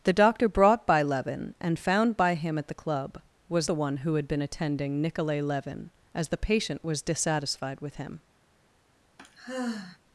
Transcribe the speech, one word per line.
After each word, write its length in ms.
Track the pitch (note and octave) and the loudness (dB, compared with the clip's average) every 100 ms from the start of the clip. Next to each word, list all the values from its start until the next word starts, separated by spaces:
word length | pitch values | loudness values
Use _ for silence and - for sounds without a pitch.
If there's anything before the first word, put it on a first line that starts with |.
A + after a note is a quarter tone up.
The 100 | - | 2
doctor 360 | F3+ G#3+ A#3 A3+ | 6 4 6 0
brought 380 | G3 G3 A3+ - | 6 6 6 4
by 160 | D#3+ | 4
Levin, 500 | C#3+ C3+ B2+ C3+ - - | 4 0 -2 -6 -8 -6
and 160 | F3 E3 | -2 -2
found 400 | - G3 A#3 G#3+ | 2 2 2 4
by 160 | F3+ | 2
him 240 | E3+ E3 D#3 | 2 -2 -4
at 100 | C#3+ | -6
the 60 | |
club, 480 | - - C#3+ C#3 - _ _ _ | -8 -4 -4 -4 -12 _ _ _
was 220 | E3+ D3+ | -2 0
the 80 | |
one 220 | D#3 D3 C#3 | 0 0 -2
who 180 | D#3+ | 0
had 120 | D#3 C#3+ | 0 0
been 140 | D3+ | -2
attending 600 | C#3+ - D#3 C#3+ C#3+ C#3+ | -2 -2 -2 -2 -2 -2
Nikolay 400 | D#3+ - D#3 D3 | -2 -2 -2 -2
Levin, 480 | D3 C#3+ D3 - - _ _ | -2 -2 -4 -10 -12 _ _
as 140 | - E3 | -6 -4
the 80 | - | -2
patient 460 | - A3 - C#3+ | 2 0 0 -6
was 180 | E3 D3+ | -4 -4
dissatisfied 800 | - D#3+ E3+ D3+ D3 - C3+ C3+ | -2 -2 0 0 -2 -6 -8 -8
with 140 | D3 | -10
him. 260 | - C#3 D#3 _ _ _ _ _ _ _ _ _ - - - A#3+ C4 A#3+ G#3+ F3+ - _ | -10 -12 -12 _ _ _ _ _ _ _ _ _ -20 -20 -20 -8 -4 -4 -4 -10 -18 _